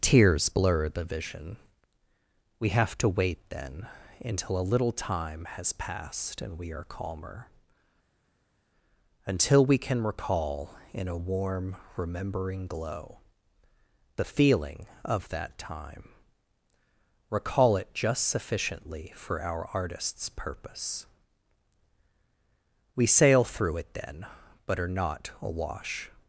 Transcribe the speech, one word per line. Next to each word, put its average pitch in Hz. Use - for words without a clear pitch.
Tears 98
blur 87
the 85
vision. 80
We 113
have 110
to 117
wait, 92
then, 69
until 101
a 92
little 120
time 82
has -
passed -
and 92
we 85
are 76
calmer; 80
until 135
we 135
can 120
recall 76
in 92
a 87
warm, 95
remembering 95
glow, 80
the -
feeling 76
of -
that -
time, -
recall 110
it 92
just -
sufficiently 80
for -
our 82
artist's -
purpose. -
We 123
sail 135
through 90
it -
then, 78
but 92
are 90
not 90
awash. -